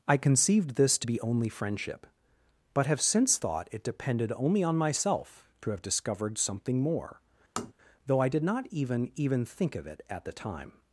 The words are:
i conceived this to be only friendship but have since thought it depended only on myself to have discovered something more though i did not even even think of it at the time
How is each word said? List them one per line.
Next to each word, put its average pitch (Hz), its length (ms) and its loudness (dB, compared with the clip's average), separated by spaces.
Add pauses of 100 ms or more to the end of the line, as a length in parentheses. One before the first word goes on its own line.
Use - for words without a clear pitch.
i 143 100 6
conceived 143 580 4
this 139 240 4
to - 80 -4
be 117 160 -2
only 117 280 0
friendship - 580 -6 (680)
but 139 140 2
have 147 140 0
since 254 360 2
thought 85 360 -4
it 107 100 -8
depended 117 480 -2
only 170 320 2
on 165 140 0
myself - 720 -2 (120)
to - 80 -2
have 101 120 -6
discovered 107 560 -4
something 127 420 -2
more 143 400 -4 (840)
though 131 160 2
i 131 80 2
did 151 120 0
not 220 260 0
even 123 500 -2
even 135 280 0
think - 300 -4
of 76 120 -8
it 76 220 -14
at 90 180 -8
the 82 80 -8
time 76 400 -10 (200)